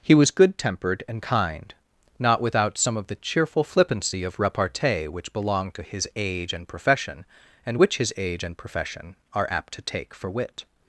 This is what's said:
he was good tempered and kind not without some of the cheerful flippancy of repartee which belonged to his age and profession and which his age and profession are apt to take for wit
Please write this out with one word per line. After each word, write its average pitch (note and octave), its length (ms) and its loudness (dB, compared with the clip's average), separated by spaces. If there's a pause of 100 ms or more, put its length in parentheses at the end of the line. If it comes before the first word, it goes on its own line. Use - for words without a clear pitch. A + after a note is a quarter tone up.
he D#3 120 8
was C#3+ 160 6
good F#3+ 260 6
tempered F#2+ 500 -2
and A2+ 140 -8
kind F2+ 500 -2 (460)
not A#2 240 2
without A2 380 0
some A#2 180 0
of G#2 80 -6
the - 100 -6
cheerful - 480 0
flippancy F#2+ 600 0
of F2+ 160 -6
repartee G2 680 0
which E2+ 240 -10
belonged G2+ 440 -2
to - 80 -10
his F#2+ 320 -6
age F#2 380 -4
and E2+ 140 -10
profession E2+ 560 -2 (440)
and B2 120 -4
which F#3 200 4
his A2+ 180 -2
age F2 280 -4
and E2+ 140 -8
profession - 580 -8 (180)
are G2+ 160 0
apt - 240 -4
to - 80 -14
take - 320 -8
for - 160 -8
wit A#2 340 -6 (240)